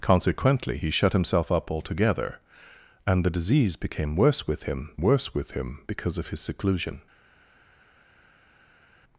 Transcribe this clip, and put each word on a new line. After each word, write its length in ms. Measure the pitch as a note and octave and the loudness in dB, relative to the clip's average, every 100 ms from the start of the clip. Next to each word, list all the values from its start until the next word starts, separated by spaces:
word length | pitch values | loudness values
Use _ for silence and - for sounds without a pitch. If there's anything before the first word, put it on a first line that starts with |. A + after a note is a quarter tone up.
Consequently 760 | - F#2 - E2 C3 C#3 - D2+ | 4 4 4 2 2 2 -2 -4
he 120 | E2 | -2
shut 220 | - G2 | 2 2
himself 400 | G2 F2 F2+ D#2+ | 2 2 0 2
up 180 | E2+ - | -2 0
altogether, 680 | D#2+ - D#2+ A2 D2 G#1 - _ - - - _ _ - | -6 -4 0 0 0 -6 -10 _ -20 -20 -20 _ _ 0
and 200 | F#2 F2 | 2 2
the 40 | |
disease 460 | E2+ E2+ D3+ A2 D#2+ | 0 2 2 2 0
became 400 | - - D2+ D#2 | -6 -4 -2 4
worse 320 | C3+ C3+ - | 4 2 -4
with 160 | D2+ | -4
him 300 | - C#2 C#2 - | -4 -6 -8 -2
worse 340 | F2+ C3+ - | 2 2 0
with 160 | C#2+ C#2 | -6 -6
him 320 | - B1+ C#2 - | -6 -8 -10 -10
because 300 | - F2+ E2+ | -6 -4 -4
of 120 | - | -6
his 120 | - | -6
seclusion. 600 | - - G2 F#2 - - _ _ _ _ _ _ _ _ _ _ _ _ _ _ _ _ _ _ _ _ _ | -6 -2 -2 0 -4 -10 _ _ _ _ _ _ _ _ _ _ _ _ _ _ _ _ _ _ _ _ _